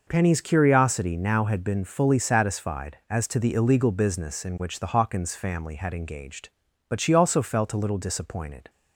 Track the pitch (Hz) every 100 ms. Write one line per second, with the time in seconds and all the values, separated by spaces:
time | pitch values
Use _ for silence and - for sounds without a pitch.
0 | _ 170 170 165 - 160 147 135 131 -
1 | 90 85 98 110 107 101 98 98 92 -
2 | 139 135 - 113 101 - - 71 71 -
3 | _ 113 - 123 117 113 117 131 120 92
4 | 107 90 76 - 95 87 90 - 92 117
5 | 110 98 87 - 95 85 80 78 92 85
6 | 80 73 69 - - _ _ _ _ 117
7 | - 165 170 160 123 113 107 107 104 101
8 | 92 - 87 92 76 67 - _ _